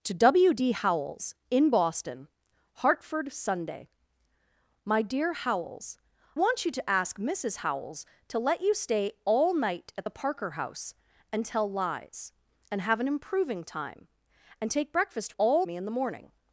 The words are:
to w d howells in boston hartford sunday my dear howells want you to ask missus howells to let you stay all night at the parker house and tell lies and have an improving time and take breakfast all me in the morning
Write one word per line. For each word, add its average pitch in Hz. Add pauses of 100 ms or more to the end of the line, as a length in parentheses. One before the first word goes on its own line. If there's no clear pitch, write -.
to 196
w 302
d 254
howells 160 (160)
in 285
boston 165 (500)
hartford 294
sunday 160 (920)
my 214
dear 277
howells - (340)
want 415
you 339
to -
ask 185
missus 233
howells 147 (220)
to 233
let 262
you 403
stay 208 (100)
all 294
night 208
at 196
the 214
parker 208
house 139 (360)
and 220
tell 214
lies 180 (380)
and 202
have 220
an 262
improving 285
time 147 (520)
and 220
take 294
breakfast -
all 285
me 175
in 185
the 208
morning 226 (220)